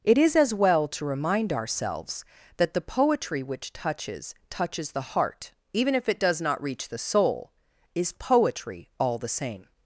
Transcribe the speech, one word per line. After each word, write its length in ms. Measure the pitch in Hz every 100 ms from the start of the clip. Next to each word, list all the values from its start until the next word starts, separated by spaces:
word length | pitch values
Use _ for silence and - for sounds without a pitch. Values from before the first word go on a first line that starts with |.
It 140 | - 233
is 180 | 320
as 160 | 320 277
well 360 | 208 196 165 151
to 180 | -
remind 480 | 147 135 156 208 220
ourselves 720 | 131 110 - 104 80 - - - - - -
that 160 | 170
the 80 | 175
poetry 640 | - - 294 294 - 147
which 280 | 131 131 -
touches 640 | - 160 151 - 85 - - _
touches 440 | - 175 - 151
the 200 | 139 135
heart, 380 | 190 120 - - _ _
even 200 | 208 254
if 160 | 262 233
it 100 | 202
does 220 | 185 160
not 200 | 160 135
reach 280 | 143 127 -
the 80 | 117
soul, 540 | - 208 175 67 - _ _ _ _
is 180 | 170 175
poetry 800 | - - 247 180 - - 90 - _
all 200 | 131 117
the 100 | 120
same. 380 | - 135 98 - _